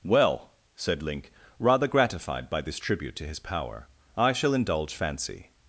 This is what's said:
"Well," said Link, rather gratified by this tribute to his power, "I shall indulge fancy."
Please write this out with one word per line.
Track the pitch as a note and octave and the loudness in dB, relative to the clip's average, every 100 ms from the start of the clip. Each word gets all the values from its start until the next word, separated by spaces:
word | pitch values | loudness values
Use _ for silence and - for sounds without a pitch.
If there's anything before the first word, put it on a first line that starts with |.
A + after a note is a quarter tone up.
"Well," | F2 B2 A2 B1+ - _ _ | 4 4 4 2 -8 _ _
said | - - D#2 | -6 -2 -2
Link, | D2+ C#2+ - _ - _ | -2 -6 -10 _ -20 _
rather | A#2 C3 C#3 | 4 4 4
gratified | C#3 A#2+ F2+ - B1+ B1+ | 4 2 0 -6 -6 -4
by | D#2 | -4
this | D2+ - | -4 -8
tribute | - G2+ C2+ - | -2 -2 -4 -10
to | D2+ | -10
his | D2+ | -10
power, | - F2 B1 A1 - _ _ - | -6 -6 -6 -10 -16 _ _ 0
"I | B2 | 2
shall | B2 D3 | 2 2
indulge | C3+ G2 D#2 D#2 | 2 0 0 -2
fancy." | - D#2+ C#2 - G1+ - _ | -4 -4 -4 -8 -10 -16 _